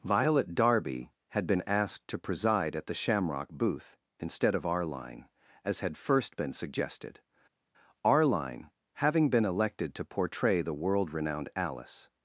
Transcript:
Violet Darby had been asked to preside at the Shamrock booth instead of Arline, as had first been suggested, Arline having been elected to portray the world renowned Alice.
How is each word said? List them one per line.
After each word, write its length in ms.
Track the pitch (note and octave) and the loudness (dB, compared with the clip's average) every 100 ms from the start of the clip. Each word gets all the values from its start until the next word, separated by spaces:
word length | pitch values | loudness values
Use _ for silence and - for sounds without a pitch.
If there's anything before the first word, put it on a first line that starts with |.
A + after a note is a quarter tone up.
Violet 520 | - G2+ C#3 D3+ F#2 | 2 2 4 2 0
Darby 560 | E2+ A#2 A2+ - B1+ B1+ _ _ | 2 4 4 0 -6 -8 _ _
had 160 | G#2+ | -4
been 160 | E2+ F#2 - | 2 0 2
asked 400 | G2+ G2+ - - | 0 0 -6 -10
to 100 | - | -8
preside 580 | - E2+ G#2+ G#2+ D#2+ | -4 0 2 2 0
at 120 | D2+ - | -4 -6
the 60 | |
Shamrock 560 | E2+ - G#2+ F2+ C#2 C#2 | -4 0 2 0 -2 -8
booth 480 | D2+ A2+ C#2 - _ _ _ | -2 -2 -2 -10 _ _ _
instead 360 | E2+ - A2+ | -10 0 0
of 100 | F#2+ | 2
Arline, 600 | E2+ F2 E2+ C2 B1 A#1+ - _ _ _ | 0 -2 -2 -6 -10 -14 -18 _ _ _
as 180 | G2+ G2 | -6 -4
had 140 | F#2+ | -4
first 400 | - - C3+ - | -6 0 0 0
been 180 | - C#2+ | -6 -6
suggested, 680 | - D#2+ - C#2 - - - _ _ _ _ _ _ _ _ | -6 -6 -4 -6 -6 -14 -14 _ _ _ _ _ _ _ _
Arline 640 | G#2+ C#3+ D#3 F2+ C2+ A#1+ - _ _ | 4 6 4 2 -2 -8 -14 _ _
having 360 | - D3 D#3+ D3 | -2 2 4 4
been 160 | A#2+ G#2+ | 4 4
elected 500 | F2+ G#2+ - D#2 | 2 0 -2 -6
to 100 | - E2+ | -6 -6
portray 560 | - F2 - A#2+ F#2 | -2 -2 0 2 2
the 120 | D#2+ | 0
world 380 | D2 F2+ G2 F2+ | -2 0 0 0
renowned 380 | D#2 D#2 D2+ D2 | -2 -2 -2 -6
Alice. 540 | F#2+ F2 B1+ A#1+ - - _ | -4 -4 -6 -12 -16 -18 _